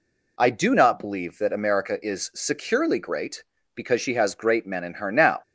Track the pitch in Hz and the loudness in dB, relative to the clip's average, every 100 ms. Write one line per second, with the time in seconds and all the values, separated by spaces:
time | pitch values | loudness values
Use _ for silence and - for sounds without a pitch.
0 | _ _ _ - 123 123 202 233 127 - | _ _ _ 2 2 2 2 6 4 4
1 | 104 98 85 - 104 101 104 98 95 101 | -6 -6 -8 -2 -2 0 0 0 0 -6
2 | 107 95 - - - 143 - 240 330 127 | -4 -6 -8 -8 -6 -6 -2 0 0 -2
3 | 85 76 101 - _ _ _ - - 120 | -2 -6 -6 -10 _ _ _ -16 -2 0
4 | - 120 104 - 110 113 98 92 87 85 | 0 0 0 0 0 0 0 -8 -8 -8
5 | 101 120 151 73 _ | -2 4 2 2 _